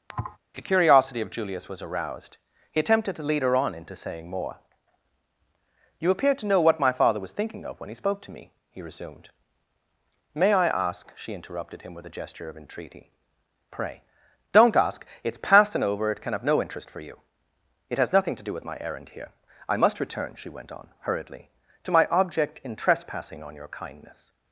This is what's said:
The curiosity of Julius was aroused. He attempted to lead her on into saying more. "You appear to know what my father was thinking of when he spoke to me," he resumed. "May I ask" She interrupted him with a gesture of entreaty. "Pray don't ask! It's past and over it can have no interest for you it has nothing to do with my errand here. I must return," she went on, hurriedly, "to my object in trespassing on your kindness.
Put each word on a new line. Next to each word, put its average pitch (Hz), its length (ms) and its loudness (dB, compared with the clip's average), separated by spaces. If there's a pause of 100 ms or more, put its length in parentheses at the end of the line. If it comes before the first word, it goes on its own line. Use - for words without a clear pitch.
(560)
The - 200 0
curiosity 139 440 8
of 104 100 -4
Julius 98 380 -6
was 95 140 -10
aroused. 82 560 -6 (340)
He 156 80 0
attempted 208 380 2
to 156 80 -10
lead 147 180 0
her 127 140 2
on 127 180 0
into 82 220 -10
saying 85 340 -8
more. 87 300 -6 (1400)
"You 170 140 2
appear 269 240 2
to 247 100 -8
know 196 160 4
what 160 180 6
my 135 120 4
father 117 280 4
was 95 140 -8
thinking 151 320 -6
of 67 140 -8
when 82 100 -10
he 113 60 -10
spoke 196 260 -2
to - 100 -16
me," 65 220 -16 (160)
he 92 140 -12
resumed. 82 480 -12 (1040)
"May 185 180 4
I 180 140 4
ask" - 500 -4
She - 160 -10
interrupted 87 480 -8
him 90 140 -12
with 82 100 -14
a 87 140 -12
gesture 82 300 -10
of 78 80 -12
entreaty. - 520 -14 (600)
"Pray 87 320 -8 (480)
don't 233 260 8
ask! 92 300 0 (160)
It's 117 160 -4
past 202 340 6
and 139 100 0
over 104 280 0
it 104 100 -6
can 117 120 -4
have 110 100 -4
no 139 180 2
interest - 300 -8
for 82 100 -12
you 71 200 -14 (680)
it 120 80 -2
has 127 160 2
nothing 185 220 2
to - 80 -16
do 101 100 -6
with 82 120 -8
my 80 140 -8
errand 71 300 -8
here. - 220 -14 (360)
I 101 100 0
must 160 220 2
return," 92 360 -6
she - 140 -12
went 71 220 -14
on, - 280 -14
hurriedly, 80 500 -6 (340)
"to - 80 -4
my 160 180 6
object 165 540 0
in 120 120 -6
trespassing - 680 -2
on 76 140 -12
your 73 140 -14
kindness. - 640 -14 (180)